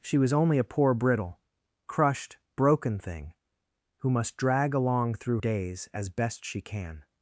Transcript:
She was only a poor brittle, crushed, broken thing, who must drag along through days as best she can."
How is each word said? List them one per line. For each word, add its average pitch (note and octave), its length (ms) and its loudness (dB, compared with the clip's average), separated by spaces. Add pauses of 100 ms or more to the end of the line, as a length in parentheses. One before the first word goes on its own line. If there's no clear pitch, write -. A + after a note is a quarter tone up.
She - 160 -2
was C3 160 4
only D#3 240 4
a B2+ 60 2
poor C3+ 320 2
brittle, A2 420 0 (480)
crushed, - 520 0 (180)
broken C3+ 420 2
thing, E2 380 -10 (640)
who C3+ 120 -2
must A#2 280 0
drag C3+ 360 2
along B2 420 0
through A#2 240 -2
days G2 560 -4
as G2+ 160 -6
best A#2 360 -4
she - 160 -8
can." E2 420 -10 (180)